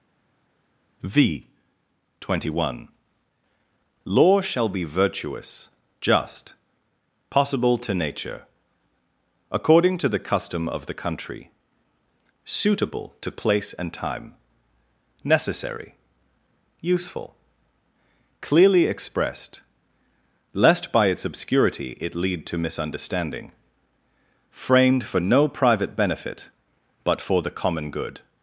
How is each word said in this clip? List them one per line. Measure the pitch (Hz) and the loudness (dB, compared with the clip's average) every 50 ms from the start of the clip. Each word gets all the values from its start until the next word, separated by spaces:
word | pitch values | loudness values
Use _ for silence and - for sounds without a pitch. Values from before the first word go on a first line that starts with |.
| _ _ _ _ _ _ _ _ _ _ _ _ _ _ _ _ _ _ _ _ - | _ _ _ _ _ _ _ _ _ _ _ _ _ _ _ _ _ _ _ _ -10
v, | 98 104 147 139 98 78 62 - _ _ _ _ _ _ _ _ _ _ _ _ _ _ _ | 0 4 4 4 4 2 -4 -8 _ _ _ _ _ _ _ _ _ _ _ _ _ _ _
twenty | - - 95 85 85 82 78 | -4 -2 -2 0 0 -2 0
one): | 82 80 71 62 58 57 - _ _ _ _ _ _ _ _ _ _ _ _ _ _ _ _ _ _ _ _ _ _ _ | 0 0 0 -2 -8 -14 -18 _ _ _ _ _ _ _ _ _ _ _ _ _ _ _ _ _ _ _ _ _ _ _
"Law | - 95 117 156 180 196 196 | 0 4 6 6 6 4 2
shall | - - - 127 117 107 | 0 -4 -4 -2 -2 -2
be | 90 95 85 | -2 -4 -4
virtuous, | 76 76 90 98 98 - - - 73 65 55 - - - - - - _ _ _ _ _ _ | -2 0 2 2 2 0 -4 -8 -8 -8 -10 -12 -12 -14 -14 -16 -20 _ _ _ _ _ _
just, | - 123 110 85 - - - - - - - _ _ _ _ _ _ _ _ _ _ _ _ _ _ _ | 0 2 2 2 0 -4 -14 -16 -18 -20 -20 _ _ _ _ _ _ _ _ _ _ _ _ _ _ _
possible | - 139 143 - 143 123 120 123 123 120 | 0 2 2 2 0 0 2 2 2 0
to | - - 98 | -2 -4 -2
nature, | 90 80 73 67 - - 64 55 53 - _ _ _ _ _ _ _ _ _ _ _ _ _ _ _ _ _ _ _ _ _ | -2 -2 -4 -6 -8 -10 -10 -12 -12 -16 _ _ _ _ _ _ _ _ _ _ _ _ _ _ _ _ _ _ _ _ _
according | - 104 - - 160 170 170 185 185 | -6 -2 4 6 6 6 6 4 0
to | 175 - | 0 -2
the | 123 104 95 | -2 -2 -2
custom | - - 104 92 - - - 85 82 76 | -2 -2 -2 -2 -2 -4 -6 -4 -4 -4
of | - 76 69 | -4 -6 -8
the | - 80 | -10 -12
country, | - - 87 82 - - - 62 55 - _ _ _ _ _ _ _ _ _ _ _ _ _ _ _ _ _ _ _ _ | -6 -6 -6 -6 -6 -8 -12 -12 -14 -14 _ _ _ _ _ _ _ _ _ _ _ _ _ _ _ _ _ _ _ _
suitable | - - - - 208 208 - - 80 - 58 50 - _ _ | -8 -4 0 2 2 2 2 0 -2 -2 -8 -8 -8 _ _
to | - 90 | -10 -10
place | - - - 110 104 104 101 - - - | -10 -2 0 2 2 2 0 -4 -6 -6
and | 87 85 | -8 -8
time, | - - - 78 62 58 57 57 - _ _ _ _ _ _ _ _ _ _ _ _ _ _ _ _ _ - | -6 -6 -6 -6 -6 -6 -10 -14 -20 _ _ _ _ _ _ _ _ _ _ _ _ _ _ _ _ _ 2
necessary, | 139 156 151 - 104 87 - - 57 55 - - - _ _ _ _ _ _ _ _ _ _ _ _ _ _ _ _ _ _ | 2 2 2 2 -2 -4 -4 -6 -6 -8 -8 -12 -14 _ _ _ _ _ _ _ _ _ _ _ _ _ _ _ _ _ _
useful; | - 170 180 175 180 - - - - - _ _ _ _ _ _ _ _ _ _ _ _ _ _ _ _ _ _ _ _ _ _ | 0 0 0 0 0 -6 -10 -10 -10 -10 _ _ _ _ _ _ _ _ _ _ _ _ _ _ _ _ _ _ _ _ _ _
clearly | - - 143 165 185 196 190 180 160 | -4 2 6 6 6 6 6 4 4
expressed, | 92 87 - - - _ 92 80 64 - - - - - - _ _ _ _ _ _ _ _ _ _ _ _ _ _ _ _ _ _ _ | 2 0 -4 -8 -6 _ -2 -2 -2 -4 -10 -14 -14 -18 -20 _ _ _ _ _ _ _ _ _ _ _ _ _ _ _ _ _ _ _
lest | 95 107 147 175 170 - - | 4 6 6 6 4 -2 0
by | - 117 107 | 2 4 4
its | 98 90 - - | 4 2 0 -4
obscurity | 92 - - - - 127 135 123 95 - - 69 64 - - | -8 -8 -8 -6 -2 2 2 2 2 0 -4 -10 -10 -8 -6
it | 82 85 - | -8 -6 -4
lead | 85 90 95 90 82 - | -2 -2 -2 -2 -4 -6
to | - - | -6 -4
misunderstanding; | 82 82 82 - - 78 78 71 73 - - 98 90 85 76 67 58 53 52 _ _ _ _ _ _ _ _ _ _ _ _ _ _ _ _ _ _ _ _ | -4 -4 -4 -4 -4 -6 -6 -6 -8 -8 -4 -4 -4 -4 -4 -6 -10 -12 -14 _ _ _ _ _ _ _ _ _ _ _ _ _ _ _ _ _ _ _ _
framed | _ - - - 127 127 131 127 131 131 113 | _ -16 0 4 6 6 6 6 4 2 0
for | - - 92 | 0 -2 0
no | 85 92 120 139 151 | 2 4 4 4 4
private | 147 - - 139 123 113 95 101 - - | 2 2 2 4 4 4 2 0 -4 0
benefit, | - 104 92 80 - - - - - - - _ _ _ _ _ _ _ _ _ _ _ | -2 0 0 -2 -4 -6 -10 -10 -10 -16 -20 _ _ _ _ _ _ _ _ _ _ _
but | 87 85 - | -2 -2 -2
for | - - 98 90 | -2 0 0 0
the | 78 - | 0 -2
common | - - - 92 85 80 76 76 | -8 -2 -2 -2 -2 -2 -6 -6
good." | - 76 67 57 - - _ _ _ _ | -6 -6 -6 -6 -10 -14 _ _ _ _